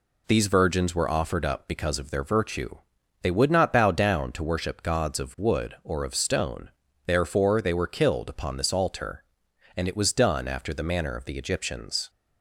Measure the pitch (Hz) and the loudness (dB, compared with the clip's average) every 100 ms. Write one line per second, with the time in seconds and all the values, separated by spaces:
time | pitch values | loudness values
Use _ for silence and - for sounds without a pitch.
0 | _ _ - 110 101 95 92 92 90 85 | _ _ 2 2 6 6 6 4 0 0
1 | 80 80 80 87 76 65 - 85 78 71 | 0 0 0 -2 -2 -4 -6 -4 -2 -4
2 | 69 69 69 107 107 - 60 - _ _ | -4 -6 0 0 0 -6 -8 -10 _ _
3 | _ _ 92 90 143 170 151 123 104 87 | _ _ 0 4 4 6 4 6 4 4
4 | 104 87 65 - 78 82 - - 85 82 | 2 2 -2 -4 -4 -2 -4 -6 -2 -2
5 | 78 73 67 - 107 78 60 - - 76 | -2 -4 -8 -4 0 0 -2 -12 -8 -6
6 | 67 - - 139 76 50 50 _ _ _ | -4 -4 -2 -2 -2 -8 -14 _ _ _
7 | - 87 85 104 98 110 98 87 87 - | 0 0 2 2 4 2 0 0 -2 0
8 | 151 65 - - 71 67 - 92 92 - | 0 0 -6 -8 -6 -4 -2 0 -2 -4
9 | 50 - _ _ _ _ _ - 90 104 | -10 -10 _ _ _ _ _ -4 -4 0
10 | 101 - 117 71 64 65 - 73 80 87 | 0 4 2 2 -4 -6 -6 -6 -2 -2
11 | 73 58 - 67 69 92 - 64 52 - | -2 -6 -8 -8 -4 -4 -4 -8 -6 -6
12 | - _ _ _ | -8 _ _ _